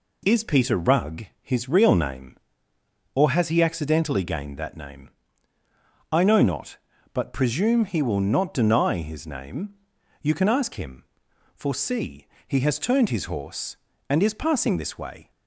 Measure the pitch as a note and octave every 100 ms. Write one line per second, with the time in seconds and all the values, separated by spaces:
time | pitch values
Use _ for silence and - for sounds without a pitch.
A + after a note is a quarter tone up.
0 | _ _ F#3 A3+ - C#3+ A#2+ G2 F2+ C3+
1 | D2+ E2 A2 _ - B2 B2+ E3+ A3 F#2+
2 | C#2+ C2 C2 - _ _ _ _ _ _
3 | _ - D3 D3+ E3 E3 E3 - C#3+ D#3
4 | D#3 A2+ F2 D#2+ C#2+ C#2 D#2 - C#2+ C#2
5 | C2+ _ _ _ _ _ _ _ _ _
6 | _ D#3+ F#3+ G#3+ A2 D2+ - - _ _
7 | _ C3 A#2+ - B2+ B2 G#3+ A#3+ G#3 E3+
8 | C3 G2+ G2 C3+ F#3 - A2 A2+ F3+ F#2+
9 | D#2 D2+ E2 C2+ C2+ G#2+ G3+ _ _ _
10 | _ _ C#3+ D#3 F#3+ B3+ C4 - D2 C2
11 | _ _ _ _ _ _ C#3 C3 - B3
12 | G2 C#2+ _ _ _ C3+ D3 - - C4+
13 | A#3+ A2+ - D#2+ C#2+ - - - _ _
14 | _ D3 G#3 G#3+ D#4+ C#4+ B3 F3 - -
15 | C2+ - - _